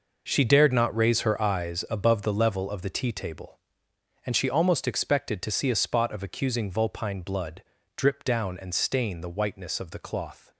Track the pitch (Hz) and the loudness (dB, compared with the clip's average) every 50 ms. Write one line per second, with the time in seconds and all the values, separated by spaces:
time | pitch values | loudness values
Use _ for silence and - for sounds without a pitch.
0 | _ _ _ _ _ - - - 135 107 143 143 151 139 123 123 117 113 - 113 | _ _ _ _ _ -2 2 2 4 6 8 8 8 6 6 2 2 2 2 2
1 | 113 117 117 - - 113 104 - 110 104 98 92 87 85 87 87 - - - 104 | 4 4 4 2 2 0 0 2 2 0 0 0 -2 -4 -4 -6 -6 -6 -6 2
2 | 92 117 117 104 101 110 101 104 113 113 95 95 95 98 104 92 87 95 - - | 4 4 4 4 2 -2 2 2 2 2 2 0 -4 -4 -4 -4 -6 -6 -4 -2
3 | - 120 110 - - 85 78 78 - - - _ _ _ _ _ _ _ _ _ | -4 -4 -4 -4 -6 -6 -8 -8 -12 -16 -18 _ _ _ _ _ _ _ _ _
4 | _ _ _ _ _ 127 120 - - 127 123 151 175 185 170 - - 123 107 - | _ _ _ _ _ -4 -2 0 0 0 2 2 4 4 2 2 0 -4 -4 -4
5 | - - 143 139 _ - 110 92 - 110 - - - 131 117 - - - - 120 | 0 0 0 0 _ -4 -6 -4 -2 -4 -4 0 0 0 0 0 -2 0 0 0
6 | 117 - - 95 95 95 - - 139 131 117 120 107 98 90 110 113 107 - - | 0 0 -2 -6 -8 -8 -4 -4 -2 -2 0 -2 -4 -2 0 0 0 0 0 -4
7 | 117 104 98 95 87 - 95 95 87 80 80 - _ _ _ _ _ _ _ - | -4 -4 -4 -6 -4 -4 -2 -2 -2 -4 -8 -14 _ _ _ _ _ _ _ 2
8 | - 139 - _ - - 120 117 107 95 90 - 95 92 90 - - - - 131 | 2 2 2 _ -2 0 0 0 0 -2 -4 -6 -6 -4 -2 -2 -2 0 0 0
9 | 120 107 90 85 87 87 85 98 107 107 - 95 92 82 - - 95 87 95 95 | 0 0 -2 -4 -6 -6 -2 0 0 0 -2 -6 -8 -8 -6 -6 -6 -8 -8 -10
10 | - - - 98 82 76 - - - - _ | -8 -4 -4 -4 -4 -6 -10 -18 -20 -20 _